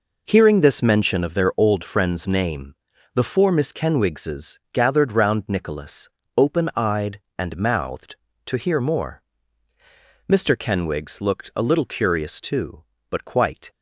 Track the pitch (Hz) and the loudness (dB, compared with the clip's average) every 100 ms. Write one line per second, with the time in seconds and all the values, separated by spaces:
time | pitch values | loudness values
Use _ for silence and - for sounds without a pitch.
0 | _ _ - 214 220 208 147 - 117 107 | _ _ 2 6 6 6 4 4 2 2
1 | 104 90 85 92 92 - 107 98 - 107 | 2 -2 -2 0 0 4 2 2 0 0
2 | 90 87 95 95 90 73 69 _ _ _ | 0 -2 0 0 0 -4 -12 _ _ _
3 | _ - 117 - 196 165 143 - 160 151 | _ -2 0 2 2 2 -2 -2 0 2
4 | 98 76 82 73 - - _ - 120 143 | 0 -2 -8 -6 -8 -12 _ 0 2 2
5 | 139 107 104 107 101 98 - 73 69 - | 2 2 2 2 -2 -6 -4 -10 -10 -12
6 | - _ _ - 143 170 165 - 110 104 | -12 _ _ 2 2 2 -2 -2 -2 -2
7 | 104 101 _ - 90 76 110 113 65 65 | -4 -8 _ -8 -6 -2 -2 -2 -4 -12
8 | - - _ _ - 190 180 156 127 160 | -16 -20 _ _ -8 -4 -2 -2 -2 -4
9 | 67 58 _ _ _ _ _ _ _ _ | -6 -10 _ _ _ _ _ _ _ _
10 | _ _ - 185 - 127 - 95 82 73 | _ _ -2 0 2 -2 0 -2 0 -4
11 | 76 - 101 98 - - 117 165 127 - | -4 -4 -2 -4 -6 -4 0 0 -2 -2
12 | 101 85 76 - - 139 73 - _ _ | 0 0 -4 -8 -6 -6 -6 -12 _ _
13 | _ 87 - 123 98 76 - _ | _ -8 -4 -2 -2 -4 -20 _